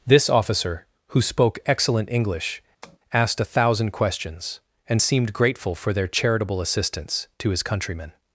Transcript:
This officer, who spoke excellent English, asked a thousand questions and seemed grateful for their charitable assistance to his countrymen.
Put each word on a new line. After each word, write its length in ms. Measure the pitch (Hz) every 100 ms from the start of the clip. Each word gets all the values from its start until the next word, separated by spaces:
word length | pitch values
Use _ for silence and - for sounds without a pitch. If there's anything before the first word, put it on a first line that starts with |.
This 260 | - 139 -
officer, 560 | 123 110 107 90 80 _ _ _
who 120 | 135
spoke 380 | - - 120 - -
excellent 420 | 135 - 113 107
English, 540 | 120 107 82 - - _ _ - _ _
asked 260 | 120 117 -
a 60 | 113
thousand 460 | 127 120 110 110
questions 680 | - 104 - - 80 - - _ _ -
and 160 | 113
seemed 340 | - 135 117
grateful 420 | - 120 113 98 85
for 180 | -
their 140 | 98 92
charitable 540 | - 120 113 101 95
assistance 680 | 87 - 92 - 78 - - _
to 140 | 107
his 100 | 92
countrymen. 540 | - 101 - 85 78 _ _